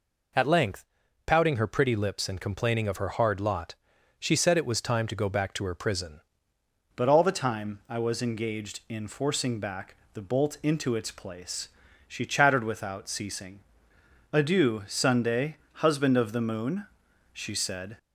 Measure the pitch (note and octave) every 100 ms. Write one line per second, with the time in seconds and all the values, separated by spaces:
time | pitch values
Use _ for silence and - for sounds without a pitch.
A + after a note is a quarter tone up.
0 | _ _ _ C3 B2+ E3+ A2+ - _ _
1 | _ _ - D#3+ D#3+ A#2+ G#2+ - C3+ G#2+
2 | G2+ - - F#2+ G#2+ F#2+ A#2 A2+ G#2+ F#2
3 | F#2+ - A2+ F#2+ G#2 F#2 E2 - _ _
4 | _ _ - D#3+ F3 E3+ C3 A2+ - A2+
5 | A2 G2 G#2 G2+ G2 - F#2+ E2+ A#2 F#2
6 | F2 D2+ _ _ _ _ _ _ _ -
7 | B2 D3+ F3 F#3 C3 A2 G#2+ G2+ - A#2+
8 | A#2 A#2 A#2+ G#2+ A2+ G#2+ G#2 - _ A2
9 | G#2+ - C#3+ C#3+ C3 A2+ G#2 F#2+ - -
10 | _ - G2 B2+ C#3+ - D3 D#3 C#3 A2+
11 | - - G2 F2+ F#2 - - _ - _
12 | _ - A#2 - C#3+ C3+ A2 G#2 G#2 G2
13 | - - G2+ - F#2 G2+ _ _ _ _
14 | _ _ _ D3+ D3 F#3+ C3 A2 F#2+ -
15 | C3+ B2 A#2 A#2 D3 - _ - D#3 C#3
16 | C#3 B2+ A2 A#2 A2+ A2 A#2 F#3+ G3+ _
17 | _ _ _ - - G2+ - F#2 F#2+ A2
18 | _